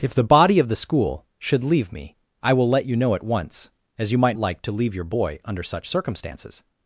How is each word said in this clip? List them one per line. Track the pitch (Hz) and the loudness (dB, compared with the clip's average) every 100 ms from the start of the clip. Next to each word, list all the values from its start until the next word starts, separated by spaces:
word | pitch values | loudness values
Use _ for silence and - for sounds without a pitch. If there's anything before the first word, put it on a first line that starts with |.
If | 135 | 0
the | - 113 | 0 6
body | 147 180 196 | 6 8 4
of | 120 | 2
the | |
school | 110 - 156 92 73 _ _ | -2 0 0 0 -4 _ _
should | - 135 | -2 0
leave | 131 165 92 | 2 0 0
me | - 71 _ _ _ | -10 -14 _ _ _
I | 120 | 2
will | 131 120 | 2 4
let | 131 127 | 2 0
you | 120 | 0
know | 127 | 2
at | 95 | 0
once | 110 113 127 - - _ _ - | -2 -4 -4 -10 -12 _ _ -6
as | 107 | -2
you | 123 | 2
might | 123 113 | 2 2
like | 101 85 | -2 -4
to | - | -6
leave | 104 120 | -2 -2
your | 92 | -4
boy | 85 117 90 76 | -4 -2 -2 -4
under | - 95 | -8 -8
such | 85 85 - | -6 -8 -4
circumstances. | 180 160 95 85 - - - _ _ | -4 -4 -6 -8 -12 -12 -14 _ _